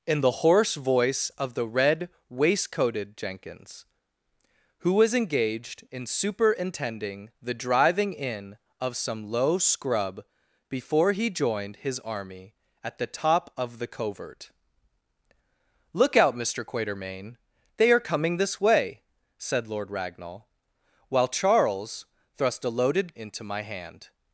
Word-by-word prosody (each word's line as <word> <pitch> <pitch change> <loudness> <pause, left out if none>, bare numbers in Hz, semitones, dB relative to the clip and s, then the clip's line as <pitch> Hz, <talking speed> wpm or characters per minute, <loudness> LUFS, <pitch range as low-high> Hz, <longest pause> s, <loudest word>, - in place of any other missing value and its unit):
in 150 -2 +1
the 130 -2 +5
hoarse 185 - +4
voice 130 -2 +1
of 135 -3 -4
the 120 - -2
red 145 +9 +2 0.2
waistcoated 125 - 0
Jenkins, 95 -3 -11 0.9
who 175 - +1
was 220 +3 +5
engaged 130 - -1
in 125 -1 -9
superintending 145 - -1
the 125 +1 -4
driving 165 - +3
in 105 -7 -7 0.2
of 130 -1 -4
some 110 -3 -5
low 130 +9 +2
scrub 120 - +1 0.5
before 155 +8 +2
he 220 +4 -1
joined 105 - -3
his 135 -2 -4
army 100 -4 -10 0.3
at - - -8
the - - -3
top 160 +3 +1
of 125 -2 -6
the 120 - -6
covert. 105 -4 -9 1.4
"Look - - +4
out, - - +7
Mister 120 0 -3
Quatermain, 100 -1 -7 0.4
they 225 +2 +6
are 240 - +8
coming 170 -6 -1
this 195 +1 -1
way," 215 +3 +3 0.4
said 115 -2 -2
Lord 105 -2 -6
Ragnall, 90 +1 -9 0.6
while 130 -1 +3
Charles 125 - +1 0.3
thrust - - -1
a - - +1
loaded 140 +10 0
into 110 0 -10
my 105 0 -6
hand. 95 -5 -12
125 Hz, 130 wpm, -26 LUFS, 105-165 Hz, 1.4 s, are